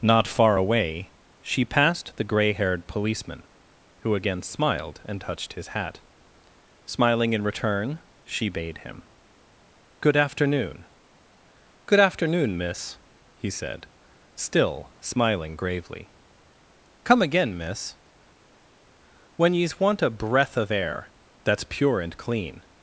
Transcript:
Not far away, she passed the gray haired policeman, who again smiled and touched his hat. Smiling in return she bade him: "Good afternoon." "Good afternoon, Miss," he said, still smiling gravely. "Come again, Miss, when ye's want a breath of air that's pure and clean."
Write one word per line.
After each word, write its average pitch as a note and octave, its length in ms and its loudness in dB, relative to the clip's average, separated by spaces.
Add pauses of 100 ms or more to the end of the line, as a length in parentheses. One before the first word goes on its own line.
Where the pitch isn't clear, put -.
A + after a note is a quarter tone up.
Not A2+ 260 4
far A2 300 4
away, F#2+ 560 0 (300)
she - 240 -2
passed D3+ 500 0
the A#2 80 -4
gray G#2+ 300 2
haired F#2 340 0
policeman, G#2+ 560 -4 (560)
who A2 160 0
again F#2+ 260 -2
smiled D#2+ 640 -4
and G2 160 -8
touched - 340 -10
his F2 140 -10
hat. F#2+ 320 -8 (880)
Smiling A#2 480 2
in G#2 100 0
return G#2 560 -2 (240)
she - 240 -4
bade E2 300 -6
him: - 260 -16 (960)
"Good D3 160 4
afternoon." C#3+ 720 0 (1000)
"Good G3+ 140 6
afternoon, D#3+ 580 2
Miss," F2 380 -6 (400)
he G#2 140 -4
said, - 380 -8 (480)
still - 560 -2 (100)
smiling F2+ 560 0
gravely. F2+ 540 -6 (920)
"Come A#3+ 200 4
again, C#3+ 340 0
Miss, E2+ 380 -8 (1400)
when F3 180 4
ye's E3+ 240 0
want G3+ 240 2
a B2+ 80 2
breath A2+ 440 2
of A2 160 0
air F2+ 380 -2 (360)
that's G#2 180 2
pure C3+ 360 0
and E2+ 160 -6
clean." G#2 460 -6 (220)